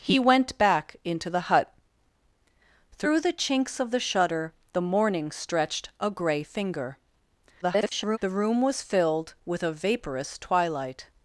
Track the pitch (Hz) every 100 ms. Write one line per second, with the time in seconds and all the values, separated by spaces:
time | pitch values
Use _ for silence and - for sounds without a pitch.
0 | - 277 247 262 254 - 208 160 - -
1 | 175 165 170 175 170 160 - _ _ _
2 | _ _ _ _ _ _ _ _ _ -
3 | 294 311 349 330 - 262 262 - 247 247
4 | - 196 175 165 160 _ _ 180 175 196
5 | 214 180 151 - - 170 156 - - _
6 | 208 196 170 147 147 - 196 160 127 139
7 | _ _ _ _ _ _ 175 196 208 -
8 | 214 220 190 190 214 233 262 269 - 190
9 | 165 156 160 - - 175 170 156 190 240
10 | 160 131 139 - - 180 170 147 131 131
11 | - _